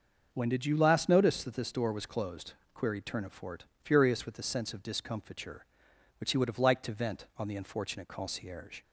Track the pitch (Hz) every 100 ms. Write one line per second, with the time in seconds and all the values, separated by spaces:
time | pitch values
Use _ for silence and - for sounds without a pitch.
0 | _ _ _ - 120 123 139 151 156 160
1 | - 180 196 - - 117 117 131 117 107
2 | - 120 95 82 - - _ - 117 101
3 | - 117 98 - 95 85 - _ - 147
4 | 131 117 - 110 - 123 107 98 110 104
5 | - 110 - - - - _ _ _ _
6 | _ _ - 139 120 110 127 131 - 107
7 | 117 95 - - 104 101 98 107 98 -
8 | 90 - 95 - 90 85 101 - _